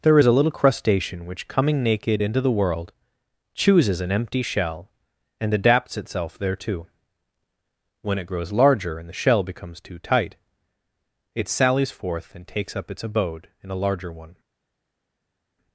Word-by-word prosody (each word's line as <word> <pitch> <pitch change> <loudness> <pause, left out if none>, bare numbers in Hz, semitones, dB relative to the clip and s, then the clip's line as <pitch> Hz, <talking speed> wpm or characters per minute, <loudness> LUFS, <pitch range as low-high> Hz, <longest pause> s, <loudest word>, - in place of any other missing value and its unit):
There 155 -1 +8
is 145 - +8
a 120 - +7
little 145 +5 +4
crustacean 95 -11 +1
which, 90 0 -9
coming 140 0 +1
naked 110 -2 +1
into 110 +6 0
the 130 -1 +2
world, 85 -6 -1 0.6
chooses 145 - +4
an 90 +1 -3
empty 120 +5 -1
shell 85 -7 -3 0.5
and 110 -1 -1
adapts 120 +4 +4
itself 90 -5 -6
thereto; 95 -2 -4 1.1
when 100 -1 -2
it 90 - -7
grows 85 -2 -5
larger 105 - +3
and 85 +1 -14
the 85 - -9
shell 115 -7 +4
becomes 85 -2 -12
too 85 -2 -15
tight, - - 0 1.0
it - - -3
sallies 130 +1 +2
forth 85 -3 -7
and 90 +1 -17
takes 105 0 -5
up 95 -4 -7
its 100 +3 -9
abode 100 -8 -3
in 95 - -15
a 95 - -4
larger 95 -2 -2
one. 80 +1 -16
100 Hz, 155 wpm, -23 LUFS, 90-120 Hz, 1.1 s, There